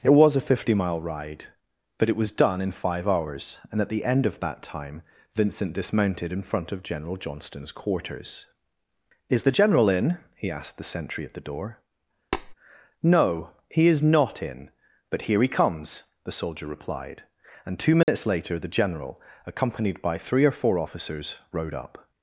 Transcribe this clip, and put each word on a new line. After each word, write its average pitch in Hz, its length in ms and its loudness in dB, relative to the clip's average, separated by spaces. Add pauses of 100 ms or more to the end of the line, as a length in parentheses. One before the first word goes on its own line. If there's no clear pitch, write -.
It 143 100 6
was 147 220 8
a 135 60 2
fifty - 320 2
mile 90 260 0
ride; 78 460 -8 (540)
but 110 100 4
it 113 60 2
was 110 160 0
done 98 280 2
in 95 120 -2
five 90 360 -2
hours, 78 520 -2 (120)
and 107 80 -2
at 101 100 -2
the 107 140 -4
end 127 220 2
of 98 140 -2
that 82 240 -6
time 76 400 -10 (300)
Vincent 101 400 0
dismounted 95 600 0
in 98 80 -4
front 92 300 -4
of 95 100 -8
General 85 360 -6
Johnston's 73 540 -10
quarters. - 760 -6 (800)
"Is 120 140 2
the 139 80 6
general 139 400 4
in?" 110 300 2 (180)
he 92 160 -4
asked - 240 -10
the - 80 -8
sentry 80 400 -4
at 65 80 -14
the 76 140 -12
door. 82 320 -8 (1200)
"No, 117 480 2 (180)
he 165 200 4
is 151 140 4
not 151 380 4
in; 67 300 -10 (400)
but - 120 -4
here 107 200 2
he 131 60 4
comes," 85 560 0 (180)
the 90 100 -4
soldier 78 360 -4
replied, 69 560 -10 (420)
and 92 100 -6
two 165 200 4
minutes 151 280 4
later 87 320 0
the 80 200 -6
general, 80 440 -2 (260)
accompanied 107 540 -2
by 85 160 -2
three 131 280 2
or 139 80 4
four 101 260 0
officers, 78 600 -6 (120)
rode 80 240 -6
up. - 340 -14 (160)